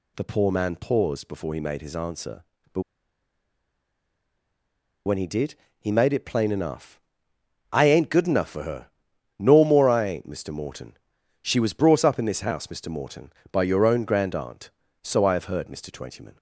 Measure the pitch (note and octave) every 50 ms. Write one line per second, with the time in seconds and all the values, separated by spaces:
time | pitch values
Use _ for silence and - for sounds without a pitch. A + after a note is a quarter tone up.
0 | _ _ _ - G2+ - - G#2+ G2+ G2 F#2+ F#2 F#2 F2+ F2 - - - B2+ A2+
1 | G2+ D#2+ C#2+ - - _ D2+ - - D#2+ D#2 D#2+ D2+ D2+ D2 C#2+ D#2 C#2+ D#2 E2+
2 | E2 E2+ E2 - - - G#1+ G1+ _ _ _ _ _ _ _ F#2+ F#2+ _ _ _
3 | _ _ _ _ _ _ _ _ _ _ _ _ _ _ _ _ _ _ _ _
4 | _ _ _ _ _ _ _ _ _ _ _ _ _ _ _ _ _ _ _ _
5 | _ G2 G2+ F#2+ F#2 D#2+ G2 A2 C3+ D3+ - _ _ _ _ _ _ G#2+ G#2 A2+
6 | B2 C#3 C#3 C3 _ - - A#2+ A2 G#2+ G#2 G2 F2 D2+ B1 - - - _ _
7 | _ _ _ _ _ _ _ _ _ _ _ _ _ _ - A#2+ D3 D3 D3 E3+
8 | D#3 - - E3+ F3 F3+ D3+ G#2+ D#2+ - - D2+ D2 D#2 D2 B1+ B1+ _ _ _
9 | _ _ _ _ _ _ _ - G2 A#2+ D3 D#3 D#3 D3+ D3 C#3+ C#3 B2+ A#2+ A#2
10 | G#2+ G2 F2 C#2+ - - D2 - - - D2+ D2+ D2+ C#2+ C2+ - A#1+ A1+ _ _
11 | _ _ _ _ _ _ _ _ _ - - B2 A2+ G#2 - - C#3 D#3+ D#3+ D3+
12 | - D3 B2+ - A#2 G#2+ F#2+ - G2+ G#2+ F#2 D2 - - E2+ - - F2+ D#2+ D2+
13 | C2+ B1+ - - C2 C#2 _ _ _ - - G2 F#2 F#2 F#2+ F#2+ G#2+ A2+ A#2 A#2+
14 | A2+ G2+ A2 G2+ G2 F#2 F2 D#2 C2+ A#1+ A1 _ - - _ _ _ _ _ _
15 | _ - - A2+ G2+ G2 F#2 F2 - - F#2+ E2+ C#2+ - C#2+ - - - - -
16 | B1+ B1+ - - A1+ G#1+ G1+ _